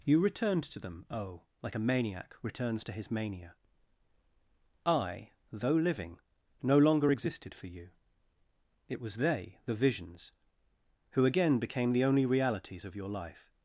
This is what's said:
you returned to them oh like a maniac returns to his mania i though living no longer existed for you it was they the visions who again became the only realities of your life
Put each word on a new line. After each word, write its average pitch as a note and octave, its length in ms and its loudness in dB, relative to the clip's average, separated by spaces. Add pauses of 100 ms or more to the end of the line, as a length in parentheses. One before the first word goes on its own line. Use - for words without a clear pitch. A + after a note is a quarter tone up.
you D3 160 4
returned G3+ 440 2
to - 160 -12
them F2 320 -10
oh F#2+ 320 -8 (180)
like A#2 160 -6
a A2+ 40 -2
maniac A2+ 600 -2
returns A2+ 440 -4
to G#2 60 -8
his G#2 200 -8
mania G2+ 440 -6 (1300)
i G#2 460 0 (200)
though A#2 220 0
living D#3+ 460 -2 (420)
no C3+ 160 4
longer D3 340 6
existed - 460 -2
for - 120 -14
you F2 240 -14 (960)
it B2+ 120 -6
was G#2+ 160 -8
they G#2+ 500 0
the A#2+ 80 -2
visions G2+ 580 0 (800)
who C3 120 4
again C#3+ 340 4
became B2 340 0
the B2 120 4
only C3+ 220 4
realities A#2+ 580 0
of F2+ 100 -10
your G2 140 -6
life F#2 440 -10 (120)